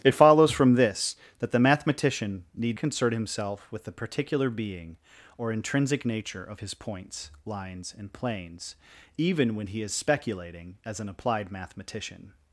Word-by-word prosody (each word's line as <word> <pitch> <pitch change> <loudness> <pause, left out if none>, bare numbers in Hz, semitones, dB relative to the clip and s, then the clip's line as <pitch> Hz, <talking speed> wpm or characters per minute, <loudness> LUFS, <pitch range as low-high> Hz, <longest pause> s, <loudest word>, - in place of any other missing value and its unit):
It 135 -2 +7
follows 155 0 +10
from 130 -3 +6
this 120 -6 +3 0.2
that - - -4
the 125 - +3
mathematician 135 - +2
need 115 -2 -3
concern 120 -1 0
himself 105 -2 -5
with 110 - -11
the - - -11
particular 135 +3 -2
being 95 -7 -8 0.4
or 115 -1 -3
intrinsic 140 +5 0
nature 110 -5 -4
of 105 0 -14
his 100 -3 -8
points, 95 -6 -11
lines, 95 -4 -10
and 100 -2 -14
planes, 90 -9 -8 0.4
even 150 -9 +2
when 105 -1 -6
he 110 +3 -7
is 100 -2 -7
speculating 90 - -3
as 110 -1 -8
an 105 - -7
applied 105 0 -3
mathematician. 95 -3 -11
110 Hz, 155 wpm, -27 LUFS, 95-130 Hz, 0.4 s, follows